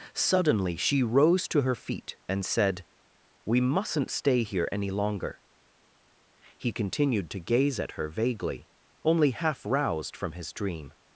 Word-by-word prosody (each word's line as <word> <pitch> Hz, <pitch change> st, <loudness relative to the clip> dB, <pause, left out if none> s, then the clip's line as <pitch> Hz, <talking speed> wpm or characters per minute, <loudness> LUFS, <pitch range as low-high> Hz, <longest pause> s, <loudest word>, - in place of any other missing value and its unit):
Suddenly 110 Hz, -, +3 dB
she 135 Hz, -, +2 dB
rose 150 Hz, +10 st, +4 dB
to 145 Hz, -, +3 dB
her 130 Hz, -1 st, +1 dB
feet -, -, -8 dB
and 95 Hz, +1 st, -2 dB
said: 95 Hz, -4 st, +1 dB, 0.6 s
"We 120 Hz, +3 st, +3 dB
mustn't 145 Hz, +2 st, 0 dB
stay 125 Hz, -4 st, +2 dB
here 95 Hz, -5 st, -2 dB
any 100 Hz, -1 st, -2 dB
longer." 100 Hz, 0 st, -3 dB, 1.2 s
He 120 Hz, -, -2 dB
continued 110 Hz, -, 0 dB
to 95 Hz, -, -5 dB
gaze 120 Hz, +8 st, +1 dB
at -, -, -4 dB
her 75 Hz, -, -5 dB
vaguely, 110 Hz, +7 st, -3 dB, 0.3 s
only 160 Hz, -3 st, +4 dB
half 155 Hz, -1 st, -2 dB
roused 105 Hz, -, -1 dB
from -, -, -5 dB
his 85 Hz, -1 st, -9 dB
dream. 85 Hz, -9 st, -6 dB
115 Hz, 145 wpm, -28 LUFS, 95-140 Hz, 1.2 s, rose